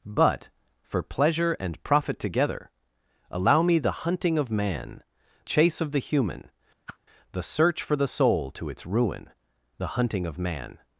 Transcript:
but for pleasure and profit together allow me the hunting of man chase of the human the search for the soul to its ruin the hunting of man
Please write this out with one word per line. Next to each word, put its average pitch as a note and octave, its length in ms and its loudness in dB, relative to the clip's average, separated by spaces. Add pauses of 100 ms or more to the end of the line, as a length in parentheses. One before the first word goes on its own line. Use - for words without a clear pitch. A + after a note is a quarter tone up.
but G#2 440 0 (320)
for F2+ 220 -2
pleasure E3 560 0
and E2+ 240 -4
profit - 360 0
together G#2+ 500 -2 (640)
allow A2+ 280 4
me E3+ 180 4
the A2+ 240 -2
hunting E3+ 360 0
of B2+ 120 -2
man E2+ 520 -2 (380)
chase D#3+ 400 2
of D3 100 -2
the C#3+ 80 0
human G#2+ 500 -2 (840)
the F2+ 120 -4
search - 400 0
for D3 120 0
the C#3 120 0
soul F2+ 440 2
to - 180 -6
its - 160 -10
ruin F2 440 -2 (480)
the F2+ 100 -4
hunting A2+ 380 -2
of D#2+ 140 -6
man C#2 400 -6 (200)